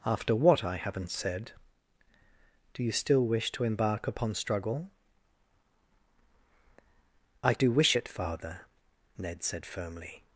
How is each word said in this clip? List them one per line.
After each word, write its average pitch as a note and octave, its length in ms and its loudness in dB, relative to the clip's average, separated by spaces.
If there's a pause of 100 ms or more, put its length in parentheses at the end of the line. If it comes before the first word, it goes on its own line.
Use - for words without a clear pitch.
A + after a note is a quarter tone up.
After A2+ 300 0
what D3 280 6
I F2+ 140 -4
haven't F#2+ 340 -6
said, G2 420 -6 (1200)
do - 100 -4
you A#2 100 0
still C3 340 4
wish A2+ 260 0
to - 120 -2
embark G#2+ 440 0
upon A2+ 260 -2
struggle?" A2+ 560 -2 (2500)
"I B2 100 6
do B2+ 160 4
wish C3+ 260 4
it, A#2+ 140 0
father," E2 600 -6 (500)
Ned E2+ 260 -8
said E2+ 220 -6
firmly. E2+ 580 -12 (120)